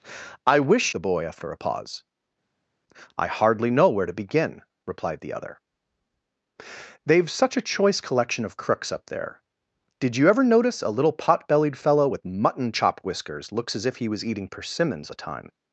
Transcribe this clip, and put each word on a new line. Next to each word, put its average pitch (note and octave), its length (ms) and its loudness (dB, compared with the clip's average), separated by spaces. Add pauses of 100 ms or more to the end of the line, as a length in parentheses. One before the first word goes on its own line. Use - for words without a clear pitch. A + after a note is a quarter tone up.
(460)
"I C#3+ 120 6
wish F3+ 360 2
the F#2 60 -6
boy E2+ 260 -2
after D#2+ 260 -10
a D#2+ 60 -10
pause. - 480 -6 (1120)
"I - 80 -2
hardly A2 460 2
know D#3 180 4
where G2 160 0
to F2 60 -6
begin," G#2+ 500 -4 (240)
replied E2+ 360 -6
the C#2 100 -10
other. - 280 -12 (1400)
"They've E3 240 4
such - 280 0
a B3+ 100 -2
choice - 340 2
collection A#2+ 440 -2
of G2 120 -8
crooks - 360 -2
up - 140 -8
there. - 340 -8 (580)
Did A#2+ 180 0
you C#3 120 6
ever A3+ 160 6
notice A#3+ 380 4
a - 80 -2
little C#3 220 2
pot - 360 0
bellied D3 300 2
fellow D3 300 4
with F#2+ 200 -4
mutton A2+ 460 -2
chop - 280 0
whiskers D#2 500 -8
looks G#2+ 240 -4
as G#2+ 120 -4
if - 100 -2
he A2+ 120 -4
was G#2 140 -4
eating G#2 260 -6
persimmons G#2 600 -4
the - 80 -14
time?" A#1+ 340 -10 (240)